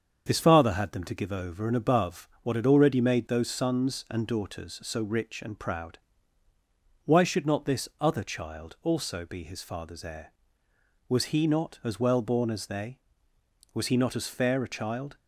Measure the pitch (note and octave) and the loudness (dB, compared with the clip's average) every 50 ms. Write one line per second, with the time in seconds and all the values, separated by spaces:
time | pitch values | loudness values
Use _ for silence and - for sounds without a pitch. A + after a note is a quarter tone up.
0 | _ _ _ _ _ - B2 - - E3 E3 D#3 C3 A#2+ E2 G2 G#2 - - F#2+ | _ _ _ _ _ -2 -2 4 6 8 8 8 8 6 2 -2 -4 -4 -4 -10
1 | E2+ - - - G#2 F#2 G2+ F#2+ F2+ F2+ E2 F#2 G#2+ A#2 A#2+ B2 G#2 - C3 A2+ | -8 -8 -6 -6 -6 -4 -4 -6 -6 -8 -6 -4 -2 -2 -2 0 2 2 2 2
2 | F#2+ F2 - - - _ _ _ _ B2 A2 A#2 G#2+ C3 C#3+ C#3+ C#3+ C#3+ B2+ B2+ | 2 0 -6 -12 -20 _ _ _ _ -4 -2 2 4 6 8 8 8 6 4 2
3 | A#2+ B2+ B2 B2 A#2 - B2 A#2+ A#2+ - - - C3 B2+ B2+ B2+ B2+ C3 - - | 2 2 2 0 0 0 -2 0 0 -2 -2 -2 -2 0 0 0 0 -2 -2 -6
4 | - _ - A2+ A2+ G#2+ A#2+ A2 G2+ - - - F2+ F2 - - - - - A#2+ | -10 _ -4 -4 -2 -2 -2 -4 -4 -6 -10 -14 -12 -14 -14 -14 -12 -6 -4 -4
5 | A2 G2+ A2 A2+ A2 _ - - - G#2+ G#2 - - - F2+ E2 E2 E2+ - - | -4 -2 -2 -4 -4 _ -10 -12 -10 -10 -12 -8 -6 -6 -6 -6 -8 -12 -16 -20
6 | _ _ _ _ _ _ _ _ _ _ _ _ _ _ _ _ _ _ _ _ | _ _ _ _ _ _ _ _ _ _ _ _ _ _ _ _ _ _ _ _
7 | _ - D3+ F3 F#3 - - F3+ C#3+ D#3 D3+ C3 - C#3 C3+ A#2 - - _ _ | _ 6 6 6 6 4 0 0 2 2 0 2 2 -2 -2 -2 -4 -10 _ _
8 | D3+ D#3 D#3 A#2+ F#2+ - - - F2 D#2 D#2+ D#2 D#2+ E2 - _ _ E3 E3 D3 | 0 0 0 0 -6 -6 -8 -8 -8 -10 -10 -12 -12 -14 -18 _ _ 0 0 0
9 | - - - F2+ E2+ E2 F#2 F2+ E2 E2 F#2+ - - - G2 E2+ E2 E2 E2+ D#2+ | -2 -6 -8 -8 -8 -8 -10 -10 -10 -10 -12 -14 -10 -10 -10 -10 -10 -10 -14 -12
10 | - E2 D#2 D#2 D#2+ - _ _ _ _ _ _ _ _ _ _ _ _ _ _ | -12 -12 -12 -12 -16 -18 _ _ _ _ _ _ _ _ _ _ _ _ _ _
11 | _ _ B2+ B2 - - - D3+ D#3+ D#3+ D3+ D#3 D#3+ - - - - A#2 G#2 - | _ _ 0 0 0 0 0 2 2 2 2 0 0 -4 -10 -6 -6 -6 -2 0
12 | B2 B2 B2+ B2+ A2 A#2+ A#2+ A#2+ A#2+ A2+ A2+ G2+ - - G2 G2+ G#2 A#2 B2+ _ | 2 2 2 2 2 0 0 0 0 0 -2 -4 -6 -8 -8 -8 -8 -8 -12 _
13 | _ _ _ _ _ _ _ _ _ _ _ _ - _ _ A2+ G#2 - B2+ B2 | _ _ _ _ _ _ _ _ _ _ _ _ -20 _ _ -4 0 2 2 2
14 | B2+ A#2 - A#2+ - - - - B2+ B2 C3 C3+ A#2+ - - - A#2+ G#2+ A#2 B2 | 2 0 0 -4 -8 -8 -4 0 0 2 2 0 -2 -4 -6 -8 -6 -6 -6 -6
15 | C#3 C#3+ - _ _ | -8 -12 -14 _ _